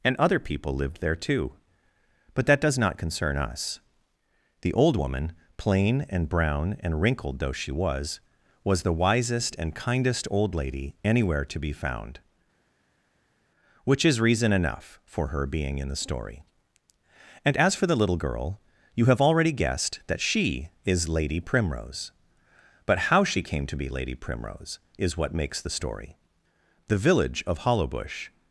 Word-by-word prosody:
And 130 +1 +4
other - - +5
people 70 - -6
lived 70 +5 -4
there 80 -2 0
too; 80 - -2 0.8
but 130 - 0
that 145 -1 +7
does 150 -3 +3
not 115 - +2
concern 80 -4 -2
us. 70 -2 -4 0.8
The - - -1
old - - +5
woman, 70 +4 -3 0.2
plain 105 +8 +2
and 85 -5 -2
brown 80 +3 0
and 80 -2 -2
wrinkled 85 - 0
though 65 - -2
she - - -5
was, 75 -2 -3 0.4
was 95 -4 +1
the 85 -2 0
wisest 120 +4 +2
and 80 -2 -5
kindest 125 +2 0
old 100 -2 +1
lady 70 -2 -6
anywhere 100 - +2
to 75 - -8
be 75 -2 -5
found, - - -7 1.6
which 135 +4 +4
is 150 -9 +6
reason 115 -1 +4
enough 90 -4 -1
for - - -4
her 70 0 -3
being 70 -1 -4
in 70 0 -5
the 70 - -6
story; - - -6 1.0
and 145 - +5
as 190 +1 +5
for 195 - +1
the 170 - +3
little 100 -5 +3
girl, 90 +4 -5 0.4
you 115 - +4
have 130 +2 +6
already 165 +3 +6
guessed 135 - -1
that - - -3
she 70 +6 +1
is 90 -4 +1
Lady 80 0 -1
Primrose; 90 - -2 0.8
but - - +4
how - - +8
she - - +1
came 70 -2 -4
to 75 - -7
be 70 -1 -5
Lady 65 -1 -6
Primrose - - -9 0.2
is - - -1
what - - -2
makes - - -3
the - - -8
story. - - -6 0.7
The 105 - +2
village 65 -9 +3
of - - -2
Hollowbush 120 -4 -1
85 Hz, 160 wpm, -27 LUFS, 70-120 Hz, 1.6 s, how